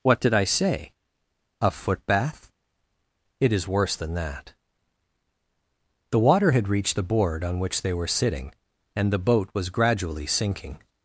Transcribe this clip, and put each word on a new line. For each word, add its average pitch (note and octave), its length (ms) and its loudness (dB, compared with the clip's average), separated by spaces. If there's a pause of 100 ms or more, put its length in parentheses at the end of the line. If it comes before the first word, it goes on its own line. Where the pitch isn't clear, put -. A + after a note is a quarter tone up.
What B2 160 4
did A#2 140 2
I G2+ 120 4
say? - 480 -2 (640)
A G#2+ 100 2
foot - 380 -4
bath? A2 420 -2 (880)
It A#2+ 140 2
is F2+ 140 -2
worse G2 280 0
than D#2+ 200 -6
that." D#2 400 -8 (1600)
The A2+ 80 4
water E3+ 320 4
had A#2+ 180 2
reached G2+ 300 0
the F#2 120 -2
board F2+ 340 0
on F2+ 180 -2
which F#2 200 -2
they F#2 140 -2
were F2 140 -2
sitting, D2+ 440 -2 (420)
and G2+ 160 2
the F#2+ 160 0
boat A2+ 280 4
was F#2 160 -4
gradually F#2 560 -2
sinking. - 560 -4 (220)